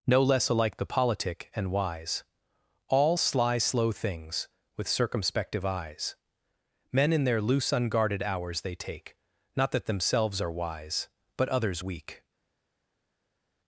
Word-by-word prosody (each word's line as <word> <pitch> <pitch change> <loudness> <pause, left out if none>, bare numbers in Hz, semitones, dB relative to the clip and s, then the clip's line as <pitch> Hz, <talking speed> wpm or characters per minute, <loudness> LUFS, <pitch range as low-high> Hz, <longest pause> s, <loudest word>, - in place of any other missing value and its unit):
No 130 +1 +7
less 130 -4 +4
alike 115 -2 +2
the - - -2
politic 115 -8 -1
and 95 -3 -2
wise; 85 -5 -2 0.6
All 145 +6 +5
sly 120 -7 +3
slow 115 0 +3
things, 85 -7 -4 0.3
with - - -5
circumspective 95 - 0
eyes; 90 -5 -4 0.8
Men 140 +5 +4
in 155 -3 +3
their 120 -4 +2
loose 130 +5 +2
unguarded 110 -4 +1
hours 90 -4 -3
they 90 -2 -6
take, - - -10 0.4
Not 135 0 +2
that 125 - -1
themselves 105 0 +1
are 85 -5 -2
wise, 80 -2 -4 0.3
but 130 - +1
others 105 -9 0
weak. 90 -3 -9
105 Hz, 130 wpm, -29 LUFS, 90-125 Hz, 0.8 s, No